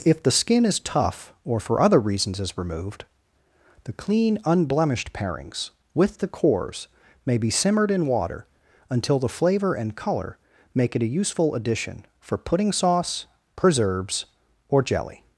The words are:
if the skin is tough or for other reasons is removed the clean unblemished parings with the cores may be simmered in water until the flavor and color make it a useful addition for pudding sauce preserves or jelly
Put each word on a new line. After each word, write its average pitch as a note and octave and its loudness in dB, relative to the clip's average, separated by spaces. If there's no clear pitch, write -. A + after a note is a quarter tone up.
if D#3+ 2
the C3 4
skin A#3 4
is G3+ 0
tough - -2
or A#2 -2
for A2+ 0
other F#3+ 6
reasons G2+ -2
is F#2+ -6
removed F2+ -6
the - -10
clean A3 0
unblemished D#3 2
parings D#2+ -6
with F#3+ 2
the G3 -4
cores - -2
may B2 0
be A2 0
simmered G#3 0
in F3+ 0
water G2 -2
until C3 0
the B2+ 0
flavor F#3+ 0
and A2 -6
color C3+ -6
make B2 0
it A#2 0
a A2+ 0
useful D#3+ 0
addition A2 -4
for - -4
pudding G3 0
sauce F3 0
preserves G2 0
or C#3 4
jelly - -4